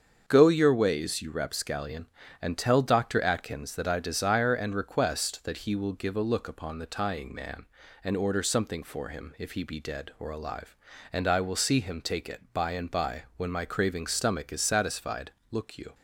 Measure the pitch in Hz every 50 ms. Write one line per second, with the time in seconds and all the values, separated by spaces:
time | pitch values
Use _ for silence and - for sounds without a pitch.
0 | _ _ _ _ _ _ 135 135 156 165 165 156 156 147 135 113 107 95 82 73
1 | 82 95 - - - 80 73 80 71 67 - - - - 76 71 71 73 78 80
2 | 87 _ _ - - - - - - 87 87 - - 123 123 135 131 - 123 117
3 | 117 - - 117 - 92 87 82 - - - 71 - - - - 82 90 87 87
4 | 85 85 82 - 98 98 107 117 120 123 123 - 104 107 98 101 95 - - 143
5 | 127 82 - - - - - - _ - - - - 107 101 98 98 101 95 -
6 | - 98 95 107 107 113 117 104 - - - - 85 80 80 80 82 - - -
7 | 101 101 92 78 67 67 - - 67 - - - - _ _ - - - - -
8 | - 98 98 90 98 101 98 101 90 - - 120 107 - 90 82 73 - - 73
9 | 67 - 73 - - 80 - - 90 - - 95 87 - 80 76 - 78 73 69
10 | 69 - - _ - 78 78 76 76 71 - - - - _ _ _ - - -
11 | - - - 90 92 90 87 92 92 92 92 - - - 139 131 98 92 85 82
12 | - - 92 85 - - 67 - - - _ 90 85 82 87 90 87 87 - 87
13 | 80 67 62 71 - - _ - 90 87 90 87 82 - - - 98 95 87 85
14 | 80 - - - - 117 98 78 73 - - - - - 110 107 101 85 - -
15 | - - 57 60 - - _ _ _ _ - 113 - - - - - - - _